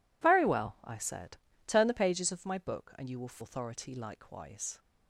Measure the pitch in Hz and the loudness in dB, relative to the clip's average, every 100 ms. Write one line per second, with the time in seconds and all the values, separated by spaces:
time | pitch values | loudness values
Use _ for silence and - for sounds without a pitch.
0 | _ _ 330 381 262 120 107 - - 113 | _ _ 6 6 6 2 -2 -10 -12 -8
1 | - 92 87 - _ _ - 220 226 240 | -8 -8 -14 -18 _ _ 2 4 4 4
2 | 190 180 180 180 190 190 - 110 - - | 2 2 -2 -4 -6 -6 -4 -8 -8 -12
3 | 131 127 123 - 113 131 120 117 - 127 | -8 -8 -10 -12 -10 -6 -6 -8 -10 -10
4 | 110 - - - - 107 - - _ _ | -10 -12 -14 -14 -14 -10 -12 -12 _ _